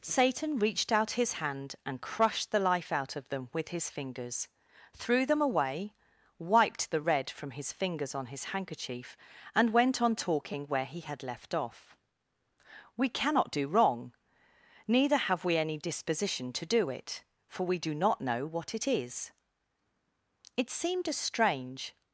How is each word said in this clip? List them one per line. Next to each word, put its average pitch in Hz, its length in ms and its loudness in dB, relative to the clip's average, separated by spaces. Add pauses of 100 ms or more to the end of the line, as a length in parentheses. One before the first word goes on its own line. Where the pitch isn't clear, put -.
Satan 262 560 2
reached 214 340 0
out 214 200 2
his 240 220 0
hand 139 420 -6 (100)
and 131 160 -6
crushed - 480 0
the 214 100 2
life 180 320 2
out 143 240 -2
of 139 140 -8
them 131 240 -4
with 160 140 -2
his 170 240 -4
fingers, 123 560 -6 (460)
threw 254 340 2
them 302 160 4
away, 175 500 0 (460)
wiped 202 500 4
the 156 120 0
red 147 300 2
from - 200 -8
his 135 240 -8
fingers 165 400 -2
on 135 140 -6
his 131 180 -10
handkerchief, 151 720 -8 (360)
and 226 200 4
went 254 260 6
on 233 160 4
talking 143 500 -2
where 135 200 0
he 156 160 -10
had 147 200 -8
left 123 320 -6
off: - 440 -6 (1000)
"We 262 140 0
cannot 277 420 2
do 139 160 0
wrong; 135 460 2 (760)
neither 269 300 4
have 185 260 0
we 170 140 2
any 156 180 0
disposition 151 760 -4
to - 120 -6
do 208 220 2
it, - 360 -10 (220)
for - 200 -4
we 180 120 2
do 156 160 -2
not 175 280 2
know 127 240 0
what 160 280 -6
it 226 140 -2
is." 131 440 -2 (1200)
It - 140 -2
seemed 359 400 -2
a - 40 -2
strange 139 800 -2 (200)